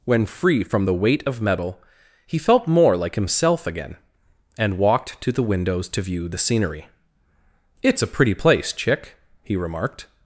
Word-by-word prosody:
When 115 -3 +2
free 95 - +1
from 95 -3 -1
the 95 -1 +1
weight 110 +11 +2
of 125 -4 -3
metal 90 -3 -2 0.4
he 160 - -4
felt 235 +7 +4
more 165 - +6
like 85 -1 -4
himself 165 - +1
again, - - -8 0.6
and 105 -4 -1
walked 100 +2 +1
to 125 - -1
the 130 +1 0
windows 90 -4 -2
to 100 - -3
view 90 -3 -5
the 90 +1 -8
scenery. 100 -10 -1 0.9
"It's - - +3
a - - +2
pretty - - +2
place, - - +3
Chick," - - -2 0.3
he 105 - -4
remarked. 85 -3 -5
100 Hz, 170 wpm, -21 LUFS, 90-120 Hz, 0.9 s, more